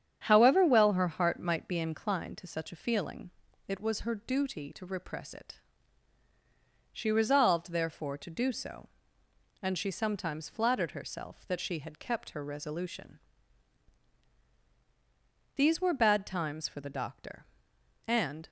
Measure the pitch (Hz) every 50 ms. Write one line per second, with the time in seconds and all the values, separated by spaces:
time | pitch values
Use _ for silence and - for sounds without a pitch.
0 | _ _ _ _ - - 214 214 233 254 285 381 370 311 254 226 214 208 196 180
1 | 185 170 - - 175 170 - - - 175 165 160 - - 175 170 165 160 160 -
2 | - 220 196 170 170 - 180 - - - - 165 156 - - - - 240 233 214
3 | 156 - - - - 175 _ _ _ _ _ _ _ - 196 190 196 220 214 -
4 | - 226 233 202 _ - 254 269 285 262 - 160 143 143 - - 185 180 190 180
5 | - - - 151 147 - - - - - - - _ _ _ _ _ _ _ _
6 | _ _ _ _ _ _ _ _ _ _ _ _ _ _ _ _ _ _ _ -
7 | - 220 214 220 220 214 269 285 254 196 175 165 - - 165 170 165 165 - -
8 | 156 143 139 143 - 170 165 226 247 269 233 - - - - - - _ _ _
9 | _ _ _ _ _ _ _ _ _ _ _ _ - 190 190 175 - 196 180 -
10 | 226 214 214 - - 165 151 156 160 - - - 220 240 254 226 175 151 - 151
11 | 131 - - - 113 87 - - - - 185 170 - - 180 156 131 160 151 _
12 | - - 240 - - - - 156 143 143 147 147 - 151 151 170 180 175 - -
13 | - - - - _ _ _ _ _ _ _ _ _ _ _ _ _ _ _ _
14 | _ _ _ _ _ _ _ _ _ _ _ _ _ _ _ _ _ _ _ _
15 | _ _ _ _ _ _ _ _ _ _ _ - 277 302 330 - 370 359 320 247
16 | 226 214 208 208 196 - 185 180 160 151 151 156 156 - - 147 139 143 139 139
17 | 120 104 - _ - - - - - _ _ _ _ _ _ _ _ _ _ _
18 | _ - 233 240 170 131 143 160 160 -